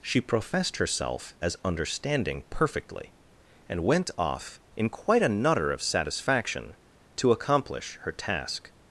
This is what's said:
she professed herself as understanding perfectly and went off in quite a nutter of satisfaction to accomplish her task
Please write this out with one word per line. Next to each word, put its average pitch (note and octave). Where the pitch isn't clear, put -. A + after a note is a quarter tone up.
she -
professed -
herself -
as E2+
understanding E2+
perfectly -
and F2
went E3+
off C#2+
in A2
quite A3+
a D3
nutter G#2+
of C2+
satisfaction F2+
to B2+
accomplish -
her E2+
task -